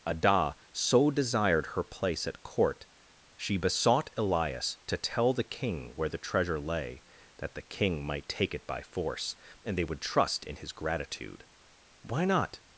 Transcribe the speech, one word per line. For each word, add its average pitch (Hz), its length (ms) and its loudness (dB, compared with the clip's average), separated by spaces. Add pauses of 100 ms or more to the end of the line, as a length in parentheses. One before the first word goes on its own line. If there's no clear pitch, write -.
Adah 82 480 4 (180)
so 139 400 4
desired 110 560 2
her - 160 -2
place - 420 -4
at - 180 -8
Court, - 420 0 (500)
she - 220 -2
besought 117 600 2
Elias 82 600 0 (100)
to 101 100 -2
tell 120 360 2
the - 100 0
King 73 520 -6
where 78 140 -2
the - 80 -4
treasure 87 420 0
lay, 71 420 -4 (360)
that - 180 -8
the - 60 -8
King 82 440 -2
might 73 240 -4
take - 260 0
it - 140 -8
by 64 140 -6
force, - 540 -4 (280)
and 101 140 -4
they 87 80 2
would 76 160 -6
trust - 440 0
in 78 120 -10
his - 160 -12
gratitude. 71 720 -6 (580)
Why 127 220 -2
not? 185 340 0 (180)